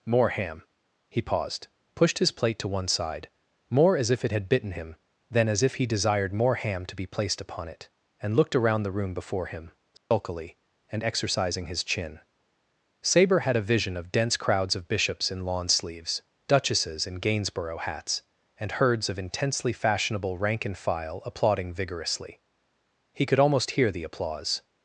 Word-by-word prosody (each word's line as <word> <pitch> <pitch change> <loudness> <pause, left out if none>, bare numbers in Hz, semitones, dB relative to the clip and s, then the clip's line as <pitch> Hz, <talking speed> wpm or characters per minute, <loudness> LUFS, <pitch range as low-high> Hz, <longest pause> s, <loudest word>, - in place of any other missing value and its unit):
More 120 0 +4
ham." 95 - -5 0.5
He - - -1
paused, - - -3 0.3
pushed 170 0 +4
his 185 -4 +5
plate 115 -3 -1
to - - -3
one 95 -2 -4
side 90 - -1 0.4
more 165 +9 +7
as 125 -4 +1
if 125 -2 +1
it - - -1
had 100 -3 -2
bitten 110 -7 +1
him 80 -1 -10 0.3
than 115 -1 +4
as 105 +1 +2
if 135 0 +3
he 130 - 0
desired 105 -3 +1
more 120 +3 +3
ham 95 -5 -3
to 90 - -11
be 95 - -6
placed 100 +1 -2
upon - - -10
it, - - -15 0.3
and 105 +2 -3
looked 155 -2 +4
around 110 -4 +3
the 100 - -3
room 95 -1 -4
before 90 - -5
him, - - -11 0.2
sulkily, - - -3 0.4
and - - -4
exercising 90 -1 0
his 90 -2 -2
chin. - - -3 0.8
Sabre 185 +1 +6
had 130 -5 +1
a 105 -4 0
vision 100 -6 +2
of 90 +1 -9
dense 115 0 +3
crowds 95 0 +1
of 90 -3 -9
bishops - - +1
in 95 -1 -7
lawn 90 -1 -3
sleeves, 85 -2 +1 0.2
duchesses 80 +3 +2
in 90 - -9
Gainsborough 100 -5 -2
hats, - - -3 0.4
and - - -5
herds 120 -5 +2
of - - -5
intensely 125 +7 -2
fashionable 105 -4 0
rank 105 +3 0
and 95 -2 -6
file 80 -2 -4
applauding 95 -4 0
vigorously. 90 -1 -4 0.7
He 140 - 0
could 135 0 +3
almost 140 -4 +5
hear - - +3
the - - -7
applause. 75 -2 -3
105 Hz, 175 wpm, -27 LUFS, 90-120 Hz, 0.8 s, more